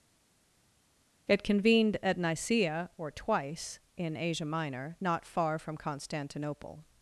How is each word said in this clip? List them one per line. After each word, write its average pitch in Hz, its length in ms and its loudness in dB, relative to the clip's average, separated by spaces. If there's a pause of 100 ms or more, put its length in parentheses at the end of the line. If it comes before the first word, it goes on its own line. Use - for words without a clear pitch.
(1300)
It 202 140 6
convened 214 600 6
at 185 160 2
Nicaea, 170 800 0
or 156 140 -8
Twice, 160 680 -4 (160)
in 160 180 -2
Asia 160 300 -2
Minor, 151 560 -4
not 175 240 0
far 160 320 0
from 156 220 -8
Constantinople. 147 1040 -8 (200)